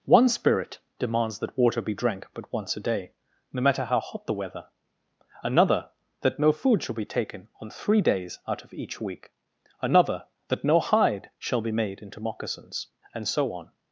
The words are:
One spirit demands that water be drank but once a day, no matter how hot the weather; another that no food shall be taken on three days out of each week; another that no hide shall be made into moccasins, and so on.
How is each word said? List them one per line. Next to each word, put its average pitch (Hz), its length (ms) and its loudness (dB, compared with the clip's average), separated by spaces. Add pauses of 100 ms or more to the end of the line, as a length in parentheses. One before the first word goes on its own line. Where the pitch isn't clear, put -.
One 214 240 6
spirit 104 500 0 (180)
demands 117 420 -2
that - 180 -6
water 120 220 2
be 107 140 -4
drank 98 400 -2
but - 180 -12
once 104 240 -6
a - 40 -8
day, 107 320 -4 (420)
no 127 80 -4
matter 135 240 2
how 120 140 0
hot - 260 -8
the - 80 -2
weather; 92 320 -6 (800)
another 123 460 2 (320)
that - 180 0
no 151 140 4
food 233 280 2
shall 117 140 -6
be 110 80 -4
taken 107 460 -6 (100)
on 107 100 -10
three 214 300 2
days 95 480 0
out 107 160 -4
of - 80 -20
each - 300 -8
week; 95 280 -6 (520)
another 123 440 2 (240)
that 123 140 -2
no 151 140 4
hide 151 640 2
shall 120 220 -2
be 113 100 -2
made 107 280 -2
into 104 200 -14
moccasins, - 680 -8 (240)
and 110 160 -6
so 135 240 0
on. 87 200 -10 (200)